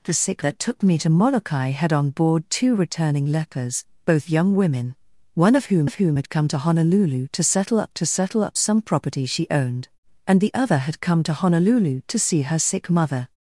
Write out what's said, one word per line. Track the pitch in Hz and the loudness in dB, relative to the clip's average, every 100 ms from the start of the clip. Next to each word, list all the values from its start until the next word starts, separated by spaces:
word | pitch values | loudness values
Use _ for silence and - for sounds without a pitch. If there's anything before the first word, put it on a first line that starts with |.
The | - | -4
sick | 170 - 185 | -4 -4 -2
that | 147 - | -4 -4
took | - - | -6 0
me | 190 160 | 2 2
to | 165 | 2
Molokai | 160 240 262 - 143 131 | 4 4 0 -2 -2 -2
had | 139 165 | -2 0
on | 151 143 | 2 0
board | 139 165 165 - | 0 0 0 -2
two | - 254 | -2 0
returning | 220 165 - 160 143 143 | 0 -2 -2 0 0 0
lepers, | 156 156 135 123 - - - - | -2 -4 -6 -6 -8 -12 -8 0
both | 156 170 | 0 2
young | 156 185 | 0 2
women, | 196 185 127 123 - - - - | 2 2 0 -6 -10 -20 -20 -8
one | - 180 | 2 4
of | 269 - | 4 2
whom | 185 | 0
of | 147 - | 0 0
whom | 185 139 | 0 0
had | - | -2
come | 156 151 | -2 -2
to | 147 | 0
Honolulu | 156 165 165 196 180 127 135 | 0 2 2 2 2 -2 -6
to | - | -4
settle | 170 190 196 220 | 0 0 0 -2
up | - | -2
to | - 170 | -6 -4
settle | - 190 220 | -2 -2 -2
up | 202 - | -2 -2
some | - 214 | 0 0
property | - 151 143 139 | 0 -4 -2 -6
she | 127 - 165 | -6 -4 -2
owned, | 151 127 123 - _ _ - - | -2 -2 -6 -10 _ _ -12 2
and | 190 | 2
the | 208 | 2
other | - 254 151 | -2 0 0
had | 135 - | 0 -4
come | - 165 | 0 0
to | 156 | 0
Honolulu | 151 185 165 185 247 170 131 - | 0 2 2 2 2 0 -2 -4
to | 226 | -4
see | - 165 | 0 -2
her | 135 160 | 0 -2
sick | - 185 - | -2 -4 0
mother. | 175 151 135 127 _ | 0 2 -4 -8 _